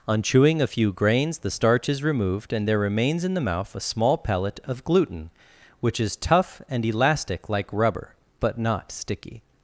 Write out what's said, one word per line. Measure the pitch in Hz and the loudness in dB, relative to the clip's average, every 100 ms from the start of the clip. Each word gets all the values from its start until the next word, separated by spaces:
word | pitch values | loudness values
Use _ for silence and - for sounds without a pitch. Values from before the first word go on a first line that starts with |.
| - | 0
On | 107 | -2
chewing | 104 127 147 160 | 4 6 6 4
a | 131 | -2
few | - 107 | 2 0
grains | 92 104 120 151 165 | 2 2 2 0 -4
the | 98 | -6
starch | - 113 123 - | 0 2 2 0
is | 139 | -2
removed | 147 139 95 98 - | 0 0 0 -2 -4
and | 113 104 | -4 0
there | 107 | 0
remains | 101 104 127 165 180 | 2 0 0 0 -2
in | |
the | 185 | -2
mouth | 117 85 98 101 | -2 -2 -6 -8
a | |
small | - - 117 156 | -8 0 0 0
pellet | - 95 98 - | 0 -2 -2 -6
of | - 123 - | -8 -8 0
gluten, | 180 160 85 80 _ - _ - _ | 2 2 -6 -12 _ -20 _ -20 _
which | 120 - | -4 0
is | 107 - | -4 -4
tough | - 175 185 - - | 2 2 2 -10 -8
and | 127 113 | -4 -2
elastic | 110 135 151 - 90 - | 0 0 0 -4 -8 -4
like | 104 98 | -4 -2
rubber, | 104 113 - - _ _ _ | 0 0 0 -12 _ _ _
but | 113 117 | -4 0
not | 113 104 - | -2 -2 -6
sticky. | - - 104 - 113 _ _ | -14 -8 -8 -10 -18 _ _